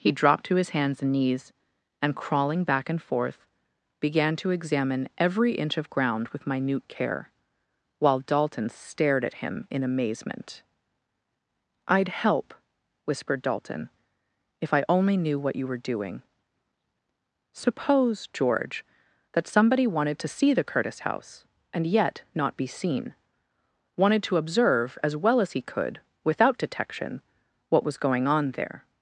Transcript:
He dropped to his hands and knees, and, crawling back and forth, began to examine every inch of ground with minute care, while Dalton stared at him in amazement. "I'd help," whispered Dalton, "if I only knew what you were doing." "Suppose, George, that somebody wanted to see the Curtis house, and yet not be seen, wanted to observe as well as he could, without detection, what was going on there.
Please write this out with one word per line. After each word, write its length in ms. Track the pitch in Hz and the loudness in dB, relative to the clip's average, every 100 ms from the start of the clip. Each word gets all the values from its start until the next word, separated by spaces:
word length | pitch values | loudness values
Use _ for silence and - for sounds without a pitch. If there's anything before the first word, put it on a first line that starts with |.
He 100 | - | 0
dropped 360 | 143 147 151 - | 4 4 4 2
to 80 | |
his 140 | 185 180 | 0 2
hands 340 | 156 139 139 | 0 0 0
and 80 | 135 | 0
knees, 420 | 135 131 127 - _ _ _ _ _ | 2 2 0 -4 _ _ _ _ _
and, 140 | 147 | -2
crawling 480 | 143 - 143 143 170 | -2 -2 0 2 0
back 260 | 170 135 - | 0 0 0
and 100 | 151 | -6
forth, 460 | - 123 127 - _ _ _ _ _ _ | -2 -2 -2 -6 _ _ _ _ _ _
began 360 | 151 156 151 160 | 0 2 2 0
to 120 | 185 | -2
examine 600 | 180 160 147 135 131 131 - | -2 0 0 0 -2 -4 0
every 340 | 175 196 240 | 0 2 0
inch 240 | - 151 160 | 0 -2 -2
of 140 | 147 | -2
ground 380 | - 131 110 117 | 0 0 0 -4
with 180 | 143 - | -6 -4
minute 400 | 135 135 135 - | -2 0 -2 -4
care, 420 | - 123 85 - _ _ _ _ _ _ _ | -6 -4 -4 -8 _ _ _ _ _ _ _
while 200 | 147 131 | 2 2
Dalton 500 | 131 147 151 - 110 | 2 0 0 -2 -6
stared 540 | - - - 151 135 | -8 -20 -2 2 2
at 220 | 123 - | -2 -6
him 220 | - - - | -6 -6 -6
in 140 | 139 | -4
amazement. 800 | 127 131 117 110 - - - - _ _ _ _ _ _ _ _ _ _ _ _ - | -2 -2 -2 -4 -8 -10 -14 -18 _ _ _ _ _ _ _ _ _ _ _ _ 0
"I'd 200 | 190 185 | 0 0
help," 480 | - 226 151 - - _ _ _ _ | 0 2 2 -2 -20 _ _ _ _
whispered 380 | - 143 - 135 | -4 -4 -2 -2
Dalton, 460 | 131 110 - - - _ _ _ _ _ _ _ | -2 -4 -6 -8 -8 _ _ _ _ _ _ _
"if 140 | 160 | 0
I 120 | 147 - | 0 4
only 300 | 180 196 196 | 2 4 2
knew 200 | 156 143 | 0 0
what 180 | 139 - | -2 -4
you 120 | 131 | -4
were 240 | 123 123 | -4 -4
doing." 300 | 113 98 113 _ _ _ _ _ _ _ _ _ _ _ _ _ | -4 -4 -8 _ _ _ _ _ _ _ _ _ _ _ _ _
"Suppose, 760 | - - - - 277 247 208 - | -2 -2 -2 2 2 2 -2 -8
George, 580 | - 127 117 - - - _ _ _ _ | -2 0 0 -2 -10 -14 _ _ _ _
that 160 | - - | -4 2
somebody 400 | 208 226 254 247 | 4 4 4 0
wanted 320 | 160 147 151 | 0 -2 -2
to 80 | - | -8
see 260 | - 277 | 0 2
the 80 | 240 | 2
Curtis 380 | - 127 - - | 0 -2 -4 -4
house, 440 | - - - - _ _ _ | -6 -6 -10 -20 _ _ _
and 140 | 175 165 | -4 0
yet 340 | 214 170 - _ 160 | 2 0 -4 _ -4
not 200 | 139 - | -4 -2
be 120 | 131 | -8
seen, 480 | - 180 131 - - _ _ _ _ _ _ _ - | -4 -2 -2 -4 -14 _ _ _ _ _ _ _ 2
wanted 260 | 196 214 | 4 4
to 140 | - 180 | 2 -2
observe 600 | 156 185 233 123 123 - | 0 2 4 2 0 -2
as 140 | 151 147 | -4 0
well 240 | 202 254 | 2 2
as 140 | 190 | 0
he 80 | 135 | -4
could, 400 | - - 67 - _ _ | -4 -4 -4 -6 _ _
without 340 | 156 151 240 247 | -2 4 4 4
detection, 640 | 147 - - - - - _ _ _ _ _ | -6 -4 -8 -6 -8 -10 _ _ _ _ _
what 120 | 160 | 2
was 160 | 147 - | 2 -2
going 300 | 139 127 131 | 0 0 2
on 240 | 151 143 | 2 0
there. 340 | 123 - - _ _ | -4 -8 -10 _ _